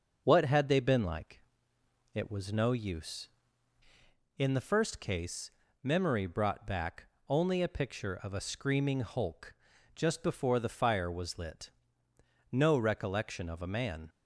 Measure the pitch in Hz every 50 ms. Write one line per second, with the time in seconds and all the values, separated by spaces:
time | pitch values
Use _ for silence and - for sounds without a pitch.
0 | _ _ _ _ _ 127 147 175 151 127 139 147 143 135 139 135 127 131 131 123
1 | 107 87 80 80 - _ - - _ _ _ _ _ _ _ _ _ _ _ _
2 | _ _ _ 107 101 95 104 101 92 98 104 110 110 120 127 120 107 98 87 80
3 | - - - - - _ _ _ _ _ _ _ _ _ _ _ _ - - _
4 | - - _ _ _ _ _ - 135 135 135 127 - - 202 214 226 - - -
5 | - - 98 85 85 87 - - - - _ _ _ _ _ _ - 123 151 185
6 | 190 165 127 104 95 90 82 113 104 101 - - - 107 98 90 82 87 - -
7 | - _ _ _ _ - 135 156 175 185 185 180 175 170 - - 143 - - -
8 | - 101 90 - - 101 95 95 - - - - - 139 139 139 139 143 135 135
9 | 117 - - 127 107 82 - _ - - - _ _ _ _ _ _ _ _ -
10 | 151 165 - - - 175 - - - 127 123 123 113 110 - - 135 120 110 98
11 | 87 87 85 87 90 87 - - 85 80 - _ - - _ _ _ _ _ _
12 | _ _ _ _ _ _ _ _ _ _ - 127 143 160 156 127 110 107 104 -
13 | - 101 92 104 113 - - - 92 85 82 82 90 90 98 113 131 110 80 78
14 | 80 80 _ _ _